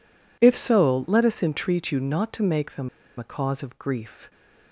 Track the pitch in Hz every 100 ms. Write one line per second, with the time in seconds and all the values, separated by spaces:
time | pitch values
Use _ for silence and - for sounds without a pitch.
0 | _ _ _ _ 247 - - 220 147 127
1 | 131 214 233 - 165 147 - 180 - 139
2 | 135 156 220 - 202 156 143 - 127 _
3 | _ - - - 135 135 131 _ 139 127
4 | 107 - - _ _ _ _